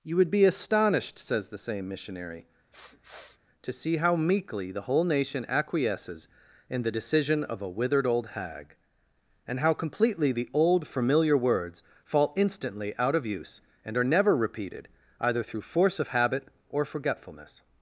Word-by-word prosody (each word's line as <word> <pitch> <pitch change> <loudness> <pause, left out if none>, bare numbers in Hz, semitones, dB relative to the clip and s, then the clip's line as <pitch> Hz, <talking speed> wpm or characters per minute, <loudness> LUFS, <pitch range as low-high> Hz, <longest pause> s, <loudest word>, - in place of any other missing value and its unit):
You 160 +2 -5
would 185 -2 +4
be 205 -1 +6
astonished, 215 +3 +2
says - - -3
the - - -11
same 100 -5 -5
missionary, 90 -3 -9 1.1
to - - -6
see 165 +1 -1
how 175 +2 +3
meekly 160 - -1
the 100 - -6
whole 135 +10 +2
nation 140 -6 0
acquiesces 80 -2 -2 0.4
in 125 -1 -3
the 115 - -1
decision 150 +7 +1
of 100 - -7
a 95 - -5
withered 125 +7 +1
old 120 -1 +1
hag, - - -10 0.7
and 125 +1 -5
how 160 +2 +4
completely 165 - +1
the 120 0 -3
old 165 +1 +4
familiar 145 +4 +3
words 85 -10 0 0.2
fall 145 -1 +2
instantly 145 - -2
out 130 +5 +2
of 150 -8 0
use 105 -3 -7 0.2
and 110 +3 -5
are 125 - +4
never 190 +10 +5
repeated 110 -5 -4 0.3
either 120 -1 +1
through 110 0 -8
force 185 - +2
of - - -2
habit 120 +2 +1 0.2
or 145 +1 -1
forgetfulness. 150 -1 -7
135 Hz, 160 wpm, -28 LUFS, 110-160 Hz, 1.1 s, be